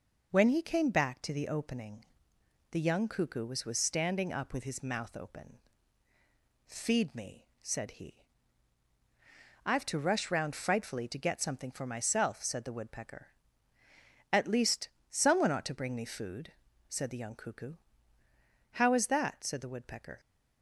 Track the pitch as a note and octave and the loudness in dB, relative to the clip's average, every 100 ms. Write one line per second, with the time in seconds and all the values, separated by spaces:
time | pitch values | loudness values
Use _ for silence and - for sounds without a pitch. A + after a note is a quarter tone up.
0 | _ _ _ F#3 A#3 D4+ - E4 D4+ E3+ | _ _ _ 6 8 6 2 2 4 4
1 | C3+ B2+ - C#3+ - D3+ C#3+ B2+ G#2+ G#2+ | 2 -2 -6 -4 -2 -2 -2 -8 -8 -14
2 | - _ _ _ _ _ _ E3 D#3+ F3 | -18 _ _ _ _ _ _ 0 2 2
3 | A3 - E3 B2+ A#2 C3 A2+ A2+ - D#3+ | 0 0 -2 -2 -4 -6 -4 -2 0 0
4 | E3+ F#3+ F3+ C3 - C3+ C3+ C3 C3 A#2+ | 0 0 -2 -2 -4 -6 -6 -6 -4 -4
5 | A#2 - F2+ - - - _ _ _ _ | -6 -10 -12 -14 -18 -20 _ _ _ _
6 | _ _ _ _ _ _ _ - - A#3 | _ _ _ _ _ _ _ -8 2 2
7 | G3 A#2+ F#2+ F#2 _ _ - - G#2+ - | 2 -4 -12 -14 _ _ -6 -4 -6 -10
8 | D#2+ _ _ _ _ _ _ _ _ _ | -16 _ _ _ _ _ _ _ _ _
9 | _ _ - - - - - C4 - D#3+ | _ _ -20 -20 -20 -8 0 0 0 0
10 | D3+ G#3+ - E3+ D#3 - - G3+ - B2+ | 2 2 2 0 0 -2 2 2 2 -6
11 | A#2+ C#3 F3 D#3 D#3 C3 C3 - B2+ A#2 | -4 -2 -2 -2 -4 -4 -8 -8 -6 -2
12 | - A3 F3+ - - B2+ A#2 A#2 G#2+ - | 0 2 2 0 -4 -4 -6 -8 -8 -10
13 | A2+ - - _ _ _ _ _ _ - | -12 -14 -18 _ _ _ _ _ _ -20
14 | - _ _ G3 E3+ A#3 A3+ - - _ | -20 _ _ 2 4 2 4 0 -6 _
15 | _ - C#4 F4+ B3 C3+ - C3+ C3 A#2+ | _ 2 4 6 4 2 -4 -6 -4 -4
16 | A#2 - G2+ G2 D#3+ - _ _ _ - | -6 -6 -6 -6 -12 -18 _ _ _ -4
17 | C3+ B2 A2 A2 - - A#2+ E3 _ _ | -4 -4 -8 -8 -12 -10 -12 -12 _ _
18 | _ _ _ _ _ _ _ - A#3+ B3+ | _ _ _ _ _ _ _ 4 6 6
19 | A3 C#4+ B3 - - C3+ B2 B2+ - A#2 | 4 2 0 -4 -8 -6 -6 -10 -10 -12
20 | - C2 _ _ _ _ | -12 -16 _ _ _ _